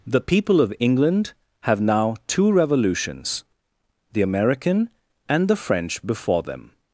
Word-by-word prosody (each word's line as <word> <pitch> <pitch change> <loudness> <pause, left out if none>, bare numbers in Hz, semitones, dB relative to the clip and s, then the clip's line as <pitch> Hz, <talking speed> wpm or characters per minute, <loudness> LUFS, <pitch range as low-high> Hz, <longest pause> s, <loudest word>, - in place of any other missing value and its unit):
The 130 - +1
people 200 +1 +3
of 105 - 0
England 145 - +2 0.3
have 110 -3 +1
now 110 +1 +1
two 200 +3 +3
Revolutions, 120 - 0 0.7
the 105 - +1
American 135 - +1 0.4
and 175 +8 +1
the 215 - +4
French 85 - -3
before - - -1
them. - - -12
130 Hz, 130 wpm, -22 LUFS, -, 0.7 s, the